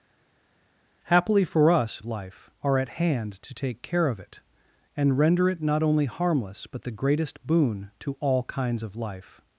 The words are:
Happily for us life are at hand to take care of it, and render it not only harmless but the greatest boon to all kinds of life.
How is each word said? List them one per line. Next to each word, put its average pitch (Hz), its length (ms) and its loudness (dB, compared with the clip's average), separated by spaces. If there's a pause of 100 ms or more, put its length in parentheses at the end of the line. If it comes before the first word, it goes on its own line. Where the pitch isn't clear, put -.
(1040)
Happily 190 400 4
for 156 260 4
us 127 340 0
life 104 460 -8 (120)
are 139 160 2
at 131 100 -2
hand 120 540 -2
to - 120 -16
take 127 280 -6
care 175 240 0
of 110 120 -2
it, - 220 -18 (540)
and 139 220 2
render 175 320 4
it 175 140 -4
not 151 200 0
only 151 220 2
harmless 131 640 -2
but - 160 -12
the 120 80 -6
greatest 143 560 -2
boon 120 440 0 (100)
to 139 200 -6
all 131 240 0
kinds 120 400 -2
of 101 120 -10
life. 104 460 -8 (160)